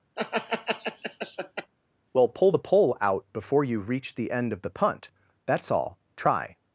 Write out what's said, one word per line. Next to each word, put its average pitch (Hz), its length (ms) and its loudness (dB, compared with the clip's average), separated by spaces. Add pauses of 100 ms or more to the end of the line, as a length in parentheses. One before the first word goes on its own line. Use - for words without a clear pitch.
(2000)
"Well 123 180 4
pull 185 240 4
the 160 100 2
pole 143 400 4
out 98 320 0
before 135 320 0
you 117 160 -2
reach 127 340 -6
the 117 160 -6
end 123 220 -2
of 95 100 -6
the 104 80 -6
punt, - 400 -2 (360)
that's 147 260 -2
all. 80 260 -2 (180)
Try." 85 420 -2 (160)